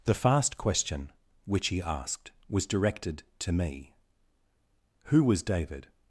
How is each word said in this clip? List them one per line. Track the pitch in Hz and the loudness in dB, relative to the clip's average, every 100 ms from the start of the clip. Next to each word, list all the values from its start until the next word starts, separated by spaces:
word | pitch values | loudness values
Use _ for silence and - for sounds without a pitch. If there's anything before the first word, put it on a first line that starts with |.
The | - | 0
fast | 104 123 139 113 - | 2 4 4 0 -2
question | 107 92 - 73 69 _ _ _ | -2 -2 -2 -6 -8 _ _ _
which | - 98 - | -2 -2 0
he | 90 | -2
asked | 85 76 - - - _ - | -2 -6 -6 -10 -12 _ -2
was | 98 | -2
directed | - 101 104 - - 76 _ _ | 0 2 2 0 -8 -8 _ _
to | - | -2
me: | 87 85 69 69 _ _ _ _ _ _ _ _ _ _ _ | 0 0 -4 -16 _ _ _ _ _ _ _ _ _ _ _
"Who | - 147 | 2 4
was | 131 95 | 6 2
David?" | - 90 78 71 - _ _ | 0 -2 -4 -8 -14 _ _